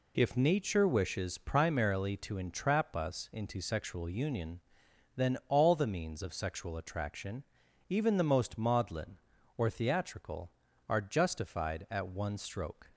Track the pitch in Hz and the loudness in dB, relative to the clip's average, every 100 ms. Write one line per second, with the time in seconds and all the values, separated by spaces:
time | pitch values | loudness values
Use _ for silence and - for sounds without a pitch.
0 | _ - 120 120 139 196 - 208 202 120 | _ 2 2 4 4 4 2 4 4 4
1 | 92 - 90 - - 139 165 143 107 98 | 2 0 -4 -6 0 2 4 4 4 2
2 | 98 98 - 98 90 - 139 147 - 85 | 0 -4 -4 -4 -4 -2 2 2 0 -4
3 | 80 - - 107 101 98 - 110 - 87 | -4 -6 -10 -8 -6 -6 -4 -4 -4 -6
4 | 85 98 151 117 80 87 _ - _ _ | -4 -2 -2 -2 -4 -8 _ -20 _ _
5 | _ - 127 127 _ 143 160 160 127 92 | _ -2 0 0 _ 4 6 4 2 0
6 | 80 78 92 - 95 - 90 82 - - | -4 -6 -8 -6 -6 -4 -6 -6 -6 -6
7 | 76 - 98 120 - _ _ _ _ 196 | -6 -6 -8 -10 -12 _ _ _ _ 0
8 | 226 196 156 131 117 - 113 120 113 80 | 2 2 4 4 2 -2 2 2 0 -6
9 | 82 101 _ _ _ - 113 - 117 165 | -8 -14 _ _ _ -2 -2 0 0 0
10 | - - - 85 87 _ _ _ - 110 | -4 -12 -10 -10 -10 _ _ _ 0 0
11 | 98 151 180 - 101 - 80 80 - 101 | 2 2 2 0 -4 -2 -2 -4 -4 -6
12 | 95 92 104 101 - 101 80 - - | -4 -4 -4 -4 -6 -6 -6 -8 -20